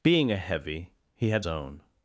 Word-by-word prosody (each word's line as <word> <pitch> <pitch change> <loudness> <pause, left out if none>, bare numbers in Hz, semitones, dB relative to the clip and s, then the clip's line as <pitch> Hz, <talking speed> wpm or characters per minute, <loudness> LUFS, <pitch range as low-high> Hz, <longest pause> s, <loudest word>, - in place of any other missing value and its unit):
Being 155 -6 +7
a 105 - +2
heavy, 90 -1 -4 0.2
he 115 -2 +1
had 110 -4 +2
own. 75 -3 -5
95 Hz, 175 wpm, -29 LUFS, 80-110 Hz, 0.2 s, Being